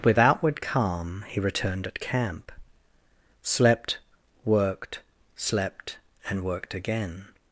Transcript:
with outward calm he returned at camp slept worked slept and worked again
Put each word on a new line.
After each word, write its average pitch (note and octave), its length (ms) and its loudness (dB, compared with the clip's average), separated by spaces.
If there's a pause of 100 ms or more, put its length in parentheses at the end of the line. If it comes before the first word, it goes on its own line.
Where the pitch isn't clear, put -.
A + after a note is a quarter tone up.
with A2 140 6
outward C#3+ 440 4
calm F2+ 640 -2
he - 120 -4
returned F#2+ 480 -2
at - 140 -10
camp A2+ 540 -4 (880)
slept - 560 2 (460)
worked G2+ 560 0 (360)
slept - 640 -4 (320)
and F#2+ 140 -4
worked F2+ 320 -6
again G2 500 -4 (260)